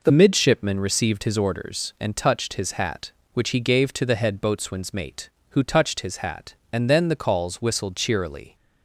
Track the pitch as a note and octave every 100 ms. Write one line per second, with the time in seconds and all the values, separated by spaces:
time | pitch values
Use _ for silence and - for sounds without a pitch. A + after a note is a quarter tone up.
0 | - D3 G3 - - A2+ G2+ G2 G2 -
1 | A2+ G#2 A#2 G#2+ G2 E2+ - - - _
2 | G#2+ G#2 D3 B2 - - F#2 - F#2 -
3 | - _ _ - A2+ B2+ A#2 B2+ C3+ -
4 | B2+ G#2+ A2+ G2 G#2+ G#2 - F#2+ F#2 G2+
5 | C#2+ - - _ _ - C3 D#3+ - -
6 | F#2 - F2+ - - _ _ A#2 A#2+ D3+
7 | F3 D#3 - F#2 F2 - A#2 - G2+ F2+
8 | - G#2+ E2+ C#2+ A1 _ _ _